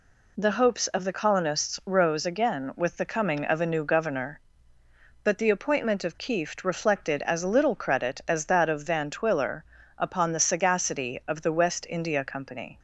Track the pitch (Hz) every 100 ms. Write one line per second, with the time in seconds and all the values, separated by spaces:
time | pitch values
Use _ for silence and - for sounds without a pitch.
0 | _ _ _ - 208 202 247 - - 190
1 | 185 - 214 196 160 156 - - - 190
2 | 170 156 175 175 233 147 131 - 175 -
3 | 180 226 202 147 143 160 170 160 151 165
4 | 160 135 131 151 _ _ - - _ _
5 | - - 208 202 226 202 - 294 226 202
6 | 175 - - 220 151 - 185 170 - 196
7 | - 143 - 165 185 233 302 202 - 131
8 | 123 - - 160 - 180 160 151 147 160
9 | 147 - 220 165 120 151 - - - -
10 | 180 185 165 160 - 170 185 180 - 139
11 | 123 - - 156 165 160 175 - - 170
12 | 165 147 135 135 135 123 98 -